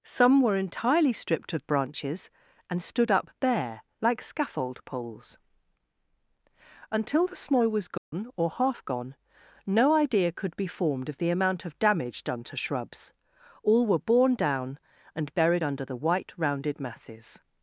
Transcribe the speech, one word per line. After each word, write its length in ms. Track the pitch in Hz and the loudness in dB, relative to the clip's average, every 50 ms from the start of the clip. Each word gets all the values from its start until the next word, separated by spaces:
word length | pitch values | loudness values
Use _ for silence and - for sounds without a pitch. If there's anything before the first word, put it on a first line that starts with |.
| _ | _
Some 380 | - - - 247 254 269 277 | -16 2 4 6 6 8 6
were 160 | 262 220 196 | 6 4 2
entirely 560 | 196 190 175 - - - 233 285 339 320 269 226 | 2 0 -2 -6 -2 0 2 4 4 4 2 0
stripped 400 | - - - 165 - - - - | -2 -2 -2 -2 -2 -2 -6 -6
of 120 | 151 _ | -6 _
branches, 640 | - 151 139 135 147 147 - - 139 160 185 - - _ _ _ _ _ _ _ _ | 0 0 0 0 -2 -4 -6 -4 -4 -6 -6 -10 -16 _ _ _ _ _ _ _ _
and 120 | 180 180 | -6 -6
stood 300 | - - - - 233 - | -6 -2 0 0 2 4
up 180 | 202 - - - _ _ | 2 0 0 -4 _ _
bare, 440 | - 254 247 185 131 120 113 - _ _ _ _ | -2 0 0 0 -2 -4 -6 -12 _ _ _ _
like 220 | 220 233 247 - | 0 0 0 0
scaffold 640 | - - - - 285 - - 156 131 127 127 - _ | -8 -10 -4 -4 -4 -2 -2 -4 -4 -4 -6 -12 _
poles. 540 | - - 127 120 117 110 113 - - - _ _ _ _ _ _ _ _ _ _ _ _ _ _ _ _ _ _ _ _ _ _ _ _ _ - - - - - _ | -8 -8 -6 -6 -8 -12 -14 -16 -18 -18 _ _ _ _ _ _ _ _ _ _ _ _ _ _ _ _ _ _ _ _ _ _ _ _ _ -20 -20 -20 -20 -10 _
Until 360 | 214 220 214 - - 311 359 | -2 -2 -2 0 2 2 2
the 140 | 370 359 - | 0 -2 -8
snow 280 | - - 277 247 233 226 | -2 2 2 4 4 2
was 180 | 214 214 185 | 0 -2 -4
gone 400 | - - - _ _ - 180 220 247 _ | -4 -8 -10 _ _ -6 -6 -6 -6 _
or 140 | - 165 165 | -2 -2 -2
half 340 | - - 254 269 240 - _ | 0 0 0 0 0 -2 _
gone, 320 | - 131 123 120 131 135 _ _ _ _ _ - - - - _ | -6 -6 -4 -6 -8 -12 _ _ _ _ _ -20 -20 -20 -12 _
no 280 | 196 190 220 247 294 311 | 0 2 4 4 4 4
idea 380 | 311 302 269 - 202 180 175 | 4 2 2 2 2 2 0
could 240 | 170 - - 175 - | -2 -2 -6 -6 -4
be 120 | - 202 | -4 -6
formed 400 | 170 - - 185 156 139 127 131 | -6 -2 0 0 0 0 -2 -4
of 100 | - 143 | -6 -4
the 120 | - 170 170 | -2 0 0
amount 360 | 175 180 190 185 185 175 - | 2 2 0 0 0 -2 -8
of 120 | 180 - | -12 -4
damage 460 | _ 220 214 208 170 127 123 - - - | _ 2 2 4 2 -2 -2 -6 -4 -4
done 200 | - 127 120 120 | -4 -4 -4 -6
to 120 | - - | -8 -6
shrubs; 560 | 123 - - 147 127 120 - - - - - _ _ _ _ _ _ - - - - | -6 -4 -2 -2 -4 -4 -6 -12 -14 -16 -16 _ _ _ _ _ _ -20 -20 -20 -2
all 240 | - 214 220 240 247 | 2 4 4 4 4
were 140 | 214 185 156 | 4 2 0
borne 340 | _ - 233 247 254 262 254 | _ 4 4 6 6 4 4
down 460 | - 185 147 139 131 127 127 139 - _ _ _ _ _ - _ | 2 2 0 0 -2 -4 -6 -8 -12 _ _ _ _ _ -10 _
and 200 | 175 151 139 _ | -6 -6 -4 _
buried 280 | 175 160 170 175 175 | 2 2 4 4 2
under 220 | 165 147 139 135 135 | 0 -2 -2 -4 -4
the 140 | - 131 | -6 -6
white 360 | 120 139 160 175 180 - - - | -4 0 0 0 0 -4 -8 -6
rounded 420 | - 165 147 143 139 135 151 139 - | -2 -2 0 0 0 -2 -4 -4 -2
masses. 640 | 135 123 110 - - - 110 113 113 - - - _ _ _ _ | -6 -8 -8 -10 -16 -16 -16 -16 -16 -18 -18 -18 _ _ _ _